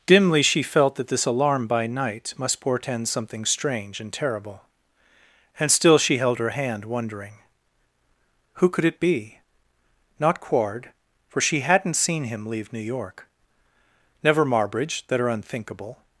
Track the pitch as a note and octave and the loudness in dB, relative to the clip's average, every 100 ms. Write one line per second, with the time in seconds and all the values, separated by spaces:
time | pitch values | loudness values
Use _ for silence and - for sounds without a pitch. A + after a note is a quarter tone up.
0 | - F#3+ F#3 D#3 C#3 D#3+ B2+ D#3+ C#3 C3+ | 8 6 8 4 2 0 2 4 4 2
1 | B2 B2+ C#3 A#2+ C#3+ C3+ A2 A#2 A2+ B2+ | -4 -2 0 2 2 0 0 -2 -2 -4
2 | C3 A2 - - B2+ - C#3 B2 - A#2+ | -6 -6 -12 -8 -6 -4 -2 -2 -4 -6
3 | A2+ C3 A2 A2 A2 - D3+ A#2+ G2+ G2 | -4 -6 -6 -6 -4 -2 -2 -4 -8 -12
4 | A2 - D3 A2 G#2 G2 _ _ _ _ | -12 -6 -4 -4 -8 -18 _ _ _ _
5 | _ _ _ _ _ - D3+ - F3 D3+ | _ _ _ _ _ -4 2 6 8 8
6 | - C3 B2+ A#2+ A2+ A#2 C3 G#2+ G#2+ A#2+ | 6 2 0 0 -2 -2 -4 -6 -6 -6
7 | A2+ G#2 G2+ G#2+ _ _ _ _ _ _ | -6 -10 -14 -18 _ _ _ _ _ _
8 | _ _ _ _ _ - F3+ F3+ E3 - | _ _ _ _ _ 0 2 2 0 0
9 | E3+ C#3+ A2 - _ _ _ _ _ _ | -2 -2 -6 -20 _ _ _ _ _ _
10 | _ _ D3+ F3+ - C#3 G#2 A2+ - _ | _ _ 0 0 0 0 0 -6 -14 _
11 | _ _ _ C#3+ - D3+ B2+ F#3+ F#3+ D#3 | _ _ _ -2 0 -2 2 2 2 -2
12 | - E3 B2 A2 G#2+ A2+ G#2 A2+ G#2+ C3 | -2 -2 -6 -8 -6 -8 -8 -8 -6 -8
13 | F#2+ - - _ _ _ _ _ _ _ | -8 -14 -20 _ _ _ _ _ _ _
14 | _ _ D3+ D3+ C#3+ A#2 G#2 A2 D#3 - | _ _ 2 2 2 2 0 -2 -4 -8
15 | - B2+ A#2+ A2+ - B2+ G#2+ G2 G2+ C3 | -4 -2 0 -4 -6 -12 -10 -14 -14 -16
16 | _ _ | _ _